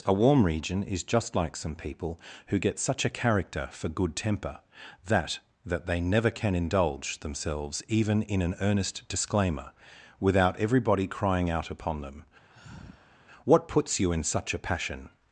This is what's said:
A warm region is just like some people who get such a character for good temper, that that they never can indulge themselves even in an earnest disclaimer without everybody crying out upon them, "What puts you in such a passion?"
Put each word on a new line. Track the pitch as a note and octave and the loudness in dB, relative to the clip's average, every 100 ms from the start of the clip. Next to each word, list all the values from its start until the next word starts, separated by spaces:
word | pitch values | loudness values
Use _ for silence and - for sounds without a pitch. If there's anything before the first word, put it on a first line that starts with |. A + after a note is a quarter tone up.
A | - | 2
warm | G2 A#2+ C#3+ F#2 | 6 6 8 6
region | D#2 D2 F#2 | 2 -2 -2
is | G2 F#2+ | -2 -4
just | - A#2 - | 0 0 2
like | G2 D#2+ | -2 -2
some | - D#2+ | -4 -8
people | D2+ D#2 C#2+ D#2+ D#2+ - - - | -8 -10 -6 -6 -8 -14 -20 -2
who | G2 | 0
get | G2+ - | 0 0
such | - C3 | -4 -2
a | B2 | -2
character | - B2 G#2 E2+ D#2+ C2+ | 0 2 2 0 -6 -8
for | - F2+ | -6 -6
good | D#2 F2+ | -2 -2
temper, | - G#2+ G#2+ C#2+ C2+ _ - - - | -2 -4 -4 -6 -10 _ -20 -20 -18
that | - G#2 D2+ - _ _ | 0 0 0 -10 _ _
that | - E2+ | -4 -4
they | F2 F2 | -2 -2
never | F2 G#2+ A2 | 2 4 2
can | - G#2+ | 0 0
indulge | F2+ E2 G2 E2 C#2 - - | 0 2 2 2 0 -10 -10
themselves | D#2 C#2+ E2 D2+ D2 - - | -10 -6 -4 -4 -6 -10 -2
even | A2 G#2 G#2+ | 0 2 0
in | - G2 | 0 0
an | E2+ - | 0 0
earnest | G2 G2+ F#2+ - _ | 0 0 -2 -8 _
disclaimer | F#2+ - G#2 F#2+ C#2+ B1+ _ - - - _ | -8 0 0 2 -2 -8 _ -20 -20 -20 _
without | F#2+ F#2+ F#2 F#2+ | 2 6 4 2
everybody | G#2+ B2+ A2+ G2 | 0 2 4 2
crying | F#2+ - G2+ F#2 F2 | 0 0 0 2 2
out | E2 - | 0 -4
upon | - E2+ D#2 | -6 -6 -6
them, | C#2 D2 - _ _ - - - - - _ _ - - | -8 -14 -20 _ _ -20 -20 -18 -18 -20 _ _ -20 -10
"What | - D#3+ - | 4 4 4
puts | D3+ - - | -2 0 0
you | F2+ | 0
in | E2 | 0
such | D#2+ G2 - | -2 -4 -4
a | - | -8
passion?" | - F2 - C#2 C2+ _ _ | -4 -4 -4 -10 -14 _ _